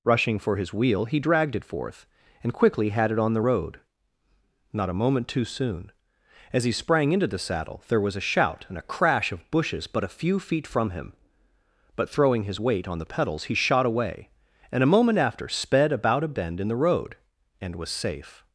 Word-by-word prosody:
Rushing 115 Hz, -2 st, +3 dB
for 105 Hz, +1 st, -1 dB
his 95 Hz, -3 st, -5 dB
wheel, 110 Hz, 0 st, +2 dB
he 150 Hz, +6 st, 0 dB
dragged 155 Hz, -1 st, +2 dB
it -, -, -5 dB
forth, -, -, -9 dB, 0.3 s
and 120 Hz, +1 st, -3 dB
quickly 130 Hz, -, +3 dB
had 110 Hz, +1 st, +1 dB
it 110 Hz, -, 0 dB
on 110 Hz, 0 st, +2 dB
the 110 Hz, -, +1 dB
road. 125 Hz, +3 st, 0 dB, 0.9 s
Not 100 Hz, -3 st, -2 dB
a 90 Hz, +3 st, -3 dB
moment 125 Hz, 0 st, +1 dB
too 130 Hz, -2 st, -1 dB
soon. 105 Hz, -, -5 dB, 0.6 s
As 125 Hz, -1 st, +1 dB
he 120 Hz, -, +2 dB
sprang 145 Hz, +7 st, +2 dB
into 180 Hz, -1 st, +3 dB
the 95 Hz, -, -5 dB
saddle -, -, -6 dB
there 115 Hz, -3 st, +3 dB
was 100 Hz, -1 st, -1 dB
a 100 Hz, -, -6 dB
shout -, -, +1 dB
and -, -, -10 dB
a -, -, -15 dB
crash -, -, +2 dB
of 85 Hz, -, -12 dB
bushes 160 Hz, 0 st, -1 dB
but 110 Hz, -3 st, -3 dB
a 90 Hz, -, -10 dB
few 185 Hz, +4 st, 0 dB
feet 165 Hz, -5 st, -4 dB
from 115 Hz, -5 st, -1 dB
him. 80 Hz, -6 st, -11 dB, 0.8 s
But -, -, -1 dB
throwing 130 Hz, -7 st, +3 dB
his 100 Hz, 0 st, -6 dB
weight 105 Hz, -5 st, -1 dB
on 90 Hz, -2 st, -6 dB
the 80 Hz, -, -8 dB
pedals, 75 Hz, +1 st, -3 dB
he -, -, -4 dB
shot 130 Hz, -2 st, +4 dB
away, 115 Hz, -, -3 dB, 0.4 s
and 125 Hz, +1 st, +2 dB
a 135 Hz, -, +5 dB
moment 230 Hz, 0 st, +6 dB
after -, -, 0 dB
sped 145 Hz, +3 st, +3 dB
about 140 Hz, +1 st, +2 dB
a -, -, 0 dB
bend 85 Hz, -, -5 dB
in 100 Hz, -, -3 dB
the 115 Hz, -, -1 dB
road 165 Hz, +8 st, 0 dB, 0.4 s
and 90 Hz, -3 st, -9 dB
was 85 Hz, -1 st, -8 dB
safe. -, -, -6 dB
115 Hz, 210 wpm, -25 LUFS, 100-140 Hz, 0.9 s, moment